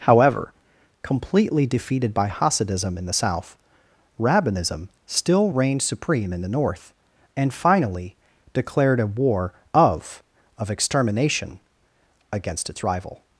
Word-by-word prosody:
However, - - +5 0.5
completely 150 - +1
defeated 125 0 -2
by 100 0 0
Hasidism 95 -4 0
in 90 - -8
the 90 - -7
South, - - -1 0.6
Rabbinism 90 -3 +1 0.2
still 195 +4 +3
reigned 135 -5 0
supreme 110 -6 -1
in 90 0 -6
the 90 - -6
North, - - -3 0.4
and 135 -2 0
finally 100 - +1 0.4
declared 130 0 +2
a 110 - +1
war 105 -5 -1 0.2
of - - +3 0.3
of 110 -1 -7
extermination 130 +5 0 0.7
against - - -4
its - - -12
rival. 90 0 -5
115 Hz, 115 wpm, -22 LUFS, 95-135 Hz, 0.7 s, However